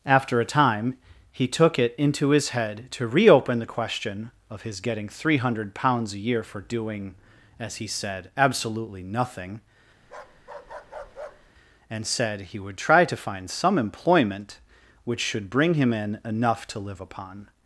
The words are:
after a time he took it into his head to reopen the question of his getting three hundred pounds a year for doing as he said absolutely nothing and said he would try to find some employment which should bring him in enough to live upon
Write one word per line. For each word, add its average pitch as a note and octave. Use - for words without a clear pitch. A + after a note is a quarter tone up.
after C3
a A#2
time B2
he B2+
took E3
it A#2+
into D3
his C#3+
head A2
to A#2+
reopen C3+
the A2
question A2
of G#2+
his G2+
getting G#2
three D#3
hundred A2
pounds A#2
a G2+
year A2+
for G2+
doing G#2+
as A2
he A2
said F#2+
absolutely A2
nothing G#2
and A2
said G#2+
he G2
would G2
try E3+
to -
find F#2+
some F#3
employment G#2
which A#2+
should G2+
bring D#3+
him B2+
in G#2+
enough A2+
to -
live G2
upon G2